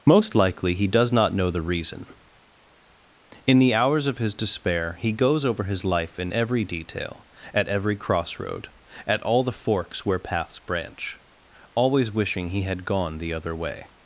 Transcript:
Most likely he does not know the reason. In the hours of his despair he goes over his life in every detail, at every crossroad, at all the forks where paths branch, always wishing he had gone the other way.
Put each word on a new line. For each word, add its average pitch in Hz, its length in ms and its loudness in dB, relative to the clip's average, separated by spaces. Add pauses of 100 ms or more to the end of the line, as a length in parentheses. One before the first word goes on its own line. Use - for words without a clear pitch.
Most 202 280 6
likely 92 400 2
he 95 140 0
does 113 240 4
not 110 240 4
know 92 160 2
the 85 100 -2
reason. 85 460 -4 (1400)
In 131 140 8
the 127 160 6
hours 139 320 2
of 131 100 -2
his 110 160 -2
despair 85 680 -2
he 113 120 0
goes 135 340 2
over 110 200 0
his 95 200 -4
life 85 320 -2
in 90 160 -4
every 117 320 0
detail, - 600 -10 (260)
at 104 140 2
every 101 280 0
crossroad, 95 720 -4 (360)
at 107 160 0
all 120 220 2
the 123 80 -2
forks - 520 -4
where 95 160 0
paths - 380 -6
branch, - 640 -8 (540)
always 127 360 2
wishing 98 380 -2
he 95 140 -2
had 92 200 -4
gone 90 360 -2
the 82 140 -6
other 82 220 -6
way. 82 300 -8 (200)